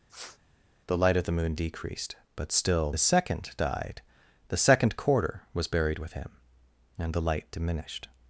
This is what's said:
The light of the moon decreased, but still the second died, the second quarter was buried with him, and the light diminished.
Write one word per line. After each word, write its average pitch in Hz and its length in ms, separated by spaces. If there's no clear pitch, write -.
The 90 100
light 90 200
of 87 80
the 87 80
moon 82 220
decreased, - 600
but - 160
still 82 400
the 73 60
second - 600
died, - 440
the - 80
second 127 400
quarter - 460
was 85 140
buried 78 320
with 80 140
him, - 180
and 82 140
the 85 80
light 80 300
diminished. 82 580